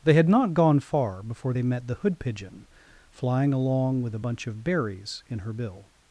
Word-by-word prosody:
They 155 +1 +7
had 165 +2 +7
not 230 -3 +5
gone 160 -3 +6
far 125 - -2
before 120 +3 -5
they 125 0 -1
met 125 0 -2
the 120 - -4
hood 200 -5 -1
pigeon 105 -7 -9 0.5
flying 130 +3 +1
along 130 -1 +1
with 115 -2 -5
a 110 - -6
bunch 120 +1 -6
of 110 -1 -8
berries 110 - -3
in 120 -4 -6
her 110 +3 -8
bill. 100 -4 -9
125 Hz, 205 wpm, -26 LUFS, 110-145 Hz, 0.5 s, They